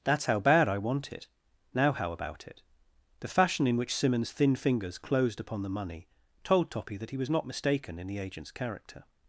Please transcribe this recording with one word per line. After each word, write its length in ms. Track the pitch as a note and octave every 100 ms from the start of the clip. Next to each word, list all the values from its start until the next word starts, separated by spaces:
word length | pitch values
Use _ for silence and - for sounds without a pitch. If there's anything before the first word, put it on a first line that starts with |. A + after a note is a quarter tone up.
"That's 220 | - D3
how 160 | - G#2+
bad 280 | A#2 D#3+ B2
I 100 | G2+
want 340 | G#2+ C#3 -
it. 160 | - - _ _ _ _
Now 180 | B2+ C#3+
how 200 | - F2
about 360 | E2+ D#2+ E2 -
it?" 140 | - _ _ _ _ _ _
The 80 | -
fashion 380 | - F3+ - C3
in 100 | A#2+
which 180 | B2
Simmons' 380 | - C#3 A#2+ A2+
thin 240 | - C#3 C3
fingers 420 | C#3 A#2+ F#2 -
closed 420 | - C3 B2+ -
upon 220 | - G#2+
the 60 | G2
money 400 | G2+ F#2+ E2 - _ _ _
told 280 | - F#3+ E3
Toppy 260 | A2 - G2
that 140 | A2
he 80 | C3
was 100 | C3
not 180 | D#3 -
mistaken 520 | - C#3+ C#3+ - E2
in 80 | F#2
the 120 | G2+
agent's 340 | F#2+ - D2+
character. 520 | - B2 G2+ - - - _